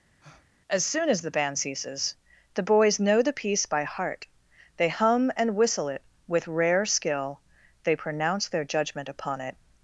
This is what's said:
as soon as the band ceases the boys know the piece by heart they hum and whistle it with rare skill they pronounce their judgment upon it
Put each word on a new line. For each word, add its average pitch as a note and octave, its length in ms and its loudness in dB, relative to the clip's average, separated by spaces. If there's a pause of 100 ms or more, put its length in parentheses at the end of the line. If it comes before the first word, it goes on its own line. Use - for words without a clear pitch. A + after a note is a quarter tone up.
(720)
as F#3+ 120 0
soon D#4+ 280 0
as F#3 100 2
the D#3+ 100 -6
band C#3+ 280 -2
ceases C3+ 580 -6 (380)
the G3 80 -2
boys G#3+ 360 4
know G#3 220 4
the C#4 140 2
piece G#3 320 -2
by D3 180 -2
heart - 420 -8 (520)
they E3+ 100 2
hum A#3 480 2
and A3+ 180 0
whistle F#3+ 360 0
it C3+ 120 -8 (240)
with E3+ 220 0
rare E3+ 380 2
skill C#3 560 -4 (400)
they D#3+ 140 2
pronounce D#3+ 520 -2
their D#3 160 -2
judgment D3 460 -4
upon C3+ 320 -6
it C3 160 -10 (240)